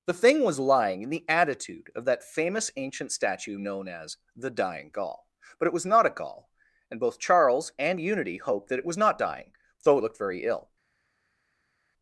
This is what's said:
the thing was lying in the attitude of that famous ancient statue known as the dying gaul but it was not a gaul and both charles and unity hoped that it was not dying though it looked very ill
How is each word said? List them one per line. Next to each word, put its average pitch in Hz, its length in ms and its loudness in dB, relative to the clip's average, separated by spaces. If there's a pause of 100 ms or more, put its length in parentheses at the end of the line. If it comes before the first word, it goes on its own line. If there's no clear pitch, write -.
the 180 60 -2
thing 269 300 4
was 170 140 0
lying 117 460 2
in 127 80 -8
the 165 160 -6
attitude 147 640 0
of 120 120 -10
that 123 180 2
famous 185 540 -4
ancient 135 340 -8
statue 101 480 -4
known 98 300 -6
as 82 280 -14 (160)
the 127 160 -10
dying 90 420 -4
gaul - 380 -8 (300)
but 165 80 0
it 165 60 2
was 170 120 0
not 208 220 4
a - 80 -2
gaul - 340 -12 (400)
and 113 120 -8
both 120 180 0
charles 147 580 4
and 170 220 -2
unity 156 380 -4
hoped 104 340 -4
that 127 100 -2
it 131 60 -8
was 170 140 -6
not 214 180 4
dying 80 380 -4 (300)
though 143 120 8
it 117 60 2
looked 110 160 -4
very 95 260 -4
ill 113 260 -2 (1300)